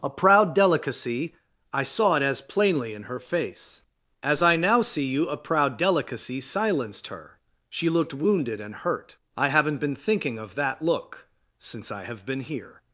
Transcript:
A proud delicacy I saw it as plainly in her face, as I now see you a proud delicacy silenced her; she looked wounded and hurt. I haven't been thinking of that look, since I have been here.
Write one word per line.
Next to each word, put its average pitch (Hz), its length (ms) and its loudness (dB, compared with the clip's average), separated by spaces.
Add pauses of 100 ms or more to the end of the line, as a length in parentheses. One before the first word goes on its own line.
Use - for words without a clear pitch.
A 139 60 -2
proud 190 460 6
delicacy 156 800 0 (380)
I 135 100 -2
saw 190 320 4
it 143 80 2
as 139 180 0
plainly 160 520 0
in 104 100 -12
her 123 160 -8
face, - 640 -6 (400)
as 151 180 2
I 170 140 6
now 196 260 2
see 151 260 2
you 139 220 0
a 143 100 -6
proud 143 400 0
delicacy 139 640 0
silenced 165 680 -2
her; 80 300 -14 (300)
she - 220 -2
looked 160 240 0
wounded 139 460 0
and 104 160 -10
hurt. - 420 -4 (180)
I 139 140 2
haven't 147 280 2
been 143 180 -2
thinking 151 420 -2
of 107 180 -10
that 139 260 -4
look, - 460 -4 (300)
since - 340 -6
I 98 120 -10
have 101 220 -10
been 131 140 -4
here. 123 420 -10 (120)